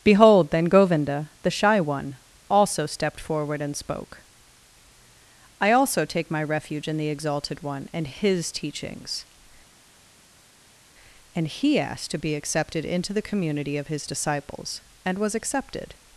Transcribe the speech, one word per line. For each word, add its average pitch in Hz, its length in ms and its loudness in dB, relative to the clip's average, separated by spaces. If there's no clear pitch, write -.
Behold, 208 480 8
then 165 140 2
Govinda, 156 640 4
the 185 80 2
shy 208 280 2
one, 143 360 -4
also 202 380 2
stepped - 320 -6
forward 151 420 -4
and 147 140 -6
spoke: - 480 -10
"I 202 120 4
also 247 340 4
take 170 260 -4
my 156 100 -2
refuge 151 460 -4
in 156 100 -2
the 151 120 -2
exalted 147 520 -4
one 139 320 -8
and 165 140 -4
his 185 440 0
teachings," - 760 -10
and 160 140 -2
he 277 320 0
asked - 320 -8
to 165 80 -6
be 151 160 -4
accepted 156 500 -4
into 180 260 -4
the 208 140 -4
community 147 500 -4
of 143 120 -8
his 143 180 -6
disciples - 760 -6
and 185 100 -2
was 208 180 -2
accepted. - 600 -6